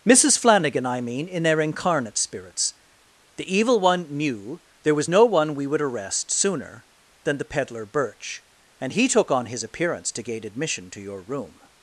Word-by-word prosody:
"Missus 255 Hz, +4 st, +9 dB
Flanagan, 195 Hz, -, +4 dB
I 125 Hz, 0 st, -3 dB
mean 125 Hz, +6 st, -6 dB
in 175 Hz, -3 st, -5 dB
their 160 Hz, -1 st, +3 dB
incarnate 155 Hz, -, -2 dB
spirits; -, -, -1 dB, 0.6 s
the 190 Hz, +2 st, -3 dB
evil 230 Hz, +2 st, +4 dB
one 180 Hz, -2 st, +2 dB
knew 145 Hz, -, -5 dB, 0.2 s
there 150 Hz, -1 st, +2 dB
was 150 Hz, +2 st, -2 dB
no 205 Hz, +7 st, +8 dB
one 155 Hz, -10 st, +2 dB
we 140 Hz, 0 st, -5 dB
would 155 Hz, +2 st, -1 dB
arrest 120 Hz, -9 st, -3 dB
sooner -, -, -1 dB, 0.4 s
than 145 Hz, -, 0 dB
the 145 Hz, -, -9 dB
peddler 120 Hz, -6 st, -5 dB
Birch, 100 Hz, -, -6 dB, 0.3 s
and 130 Hz, 0 st, -7 dB
he 240 Hz, +9 st, +3 dB
took 215 Hz, -6 st, +3 dB
on 125 Hz, -2 st, 0 dB
his 115 Hz, 0 st, -6 dB
appearance 165 Hz, +8 st, -3 dB
to 120 Hz, -, -8 dB
gain 110 Hz, -2 st, -9 dB
admission 110 Hz, -, -5 dB
to 105 Hz, -, -14 dB
your 100 Hz, -1 st, -12 dB
room." 90 Hz, -, -10 dB
150 Hz, 185 wpm, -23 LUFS, 120-180 Hz, 0.6 s, Missus